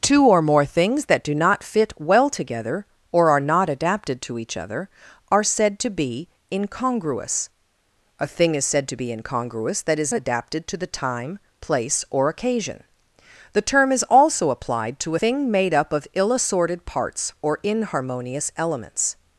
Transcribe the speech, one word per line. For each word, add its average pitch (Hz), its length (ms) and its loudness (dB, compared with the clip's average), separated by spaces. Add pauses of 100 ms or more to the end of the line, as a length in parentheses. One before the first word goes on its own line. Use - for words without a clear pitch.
Two 285 260 6
or 185 140 8
more 147 240 4
things 208 400 0
that 139 180 2
do 147 120 -2
not 175 280 2
fit 220 340 0
well 202 320 4
together, 127 580 -6 (240)
or 170 180 6
are 143 100 6
not 160 300 2
adapted 156 540 -2
to 117 160 -8
each - 180 -8
other, 101 320 -8 (400)
are 208 140 4
said 208 360 0
to 254 120 -4
be 147 360 -4 (240)
incongruous; 202 1000 -4 (680)
a 151 60 -2
thing 165 300 0
is 135 100 -2
said 139 220 0
to - 80 -8
be 120 160 -6
incongruous 117 720 -4
that 156 160 -2
is 151 120 -2
adapted 127 540 -4
to 190 120 -10
the 180 100 -8
time, 131 500 -8 (220)
place, 139 500 -4
or 135 200 0
occasion; 226 540 -4 (680)
the 208 80 0
term 269 320 2
is 262 120 0
also 262 480 4
applied 117 480 -4
to 160 160 -4
thing 254 340 0
made 190 240 2
up 156 200 2
of 151 120 -2 (100)
ill 196 180 2
assorted 180 520 -2
parts - 460 -6 (100)
or 151 220 -2
inharmonious 135 960 -4
elements. 156 580 -4 (240)